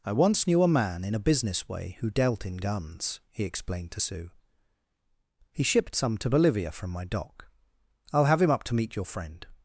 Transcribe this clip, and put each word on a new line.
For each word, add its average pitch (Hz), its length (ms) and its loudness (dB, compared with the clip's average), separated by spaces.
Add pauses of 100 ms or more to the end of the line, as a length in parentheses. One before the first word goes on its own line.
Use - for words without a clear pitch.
"I 101 100 -4
once 185 340 4
knew 175 160 4
a 180 40 6
man 101 360 2
in 101 100 -2
a 110 60 0
business 120 500 0
way 90 300 -8
who 113 100 -2
dealt 120 400 0
in 92 100 -6
guns," 92 640 -6 (100)
he - 120 -6
explained 90 500 -6
to - 80 -10
Sue. 85 320 -6 (1200)
"He 143 100 -2
shipped - 320 2
some 113 220 0
to - 120 -2
Bolivia 120 400 4
from 90 200 -8
my 87 160 -6
dock. - 440 -8 (600)
I'll 147 180 4
have 160 120 6
him 170 80 6
up 127 140 2
to 120 120 -2
meet 113 200 -2
your 98 100 -4
friend." 80 400 -10 (180)